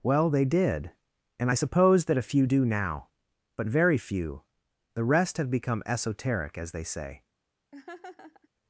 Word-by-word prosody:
"Well, 150 +7 +3
they 140 -1 +3
did, 165 - 0 0.4
and 125 +2 0
I 125 - +3
suppose 180 +7 +4
that 160 -5 +1
a - - -1
few 135 +5 +2
do 135 0 +3
now. 100 - -3 0.5
But 115 - -5
very 160 +6 +4
few: 80 - -7 0.5
the 115 0 -3
rest 165 +9 +2
have 155 -6 -2
become 120 -3 -3
esoteric, 115 - -4
as 85 0 -9
they 80 -2 -8
say." 70 -4 -9
125 Hz, 150 wpm, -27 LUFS, 100-150 Hz, 0.5 s, suppose